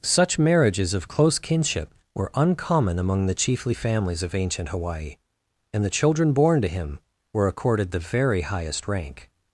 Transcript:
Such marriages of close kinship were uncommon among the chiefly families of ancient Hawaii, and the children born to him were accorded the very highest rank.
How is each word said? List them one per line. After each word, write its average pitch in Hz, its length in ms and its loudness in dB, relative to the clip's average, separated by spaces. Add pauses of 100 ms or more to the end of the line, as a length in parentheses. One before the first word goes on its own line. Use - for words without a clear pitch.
Such - 360 2
marriages 113 560 4
of 92 120 -4
close 151 300 2
kinship 160 560 -2 (220)
were 95 180 -4
uncommon 147 640 2
among 95 300 0
the 95 80 0
chiefly 123 400 -2
families 98 480 -2
of 87 100 -6
ancient 92 360 -4
Hawaii, 82 480 -6 (560)
and 104 100 0
the 95 60 0
children 156 420 2
born 147 300 4
to 92 60 0
him 80 320 -6 (340)
were 101 140 2
accorded 104 440 0
the 90 80 -2
very 117 420 0
highest 80 460 -6
rank. 85 420 -6 (240)